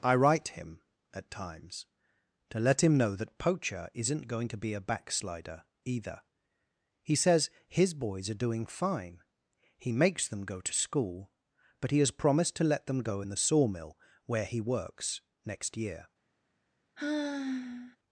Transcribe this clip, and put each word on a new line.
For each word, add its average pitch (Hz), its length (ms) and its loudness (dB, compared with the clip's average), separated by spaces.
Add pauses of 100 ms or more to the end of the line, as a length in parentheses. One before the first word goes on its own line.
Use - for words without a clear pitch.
I 127 120 6
write 143 340 6
him 82 320 -12 (320)
at - 180 -10
times, 85 540 -12 (640)
to 113 100 -4
let 127 240 4
him 156 140 8
know 107 180 4
that 101 220 -8
Poacher 104 560 -2
isn't 127 340 -4
going 117 220 -2
to 113 80 -8
be 107 160 -4
a 101 80 -6
backslider, 85 840 -6 (200)
either. 101 360 -6 (840)
He 156 120 2
says 165 340 4 (180)
his 180 260 2
boys 101 360 -4
are 110 60 -2
doing 113 300 0
fine. 104 560 -4 (560)
He - 140 -4
makes 151 360 2
them 101 180 -6
go 95 160 -8
to - 120 -6
school, 98 580 -2 (480)
but 127 120 -2
he 147 80 4
has 143 120 4
promised 156 460 2
to 170 60 2
let 147 220 2
them 135 160 -2
go 101 200 -4
in 101 100 -6
the 101 80 -6
sawmill 98 600 2 (280)
where 110 200 0
he 117 160 -2
works - 600 -4 (240)
next - 320 -8
year." 90 320 -6 (2000)